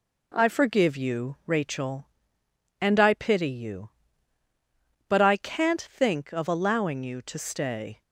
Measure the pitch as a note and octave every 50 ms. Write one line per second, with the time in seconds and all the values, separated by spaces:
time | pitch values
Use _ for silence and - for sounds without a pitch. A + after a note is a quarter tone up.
0 | _ _ _ _ _ _ - A#3 A3+ A#3 - - C#4+ - - G#3+ F3 D#3+ C3+ C3+
1 | C3 C3 A#2+ A#2 A#2+ C3 C#3 _ _ - E3+ D#3 D3 - - - C#3 C3 C3+ C3+
2 | C#3 _ _ _ _ _ _ _ _ _ _ _ _ _ _ _ F#3 G3+ G#3 G#3
3 | G#3 G#3+ G#3+ _ - - G#3+ F#3 F3 C#3+ B2+ A#2+ A#2 A2 G2+ F#2 G#2 G#2+ _ _
4 | _ _ _ _ _ _ _ _ _ _ _ _ _ _ _ _ _ _ _ _
5 | _ _ G3+ G3 G3+ G3 G3+ G3+ - - - - D#4+ E4 E4+ E4 - - _ -
6 | C4 A#3 E3+ D3 C#3+ - - E3 D#3 F3+ E3+ E3 F#3 G3+ A3 A#3 G#3 E3+ C#3+ C3
7 | B2+ B2+ B2 B2+ - - - D#3 - - - - D3 B2+ A#2+ A2 G#2+ G#2+ A2 _
8 | _ _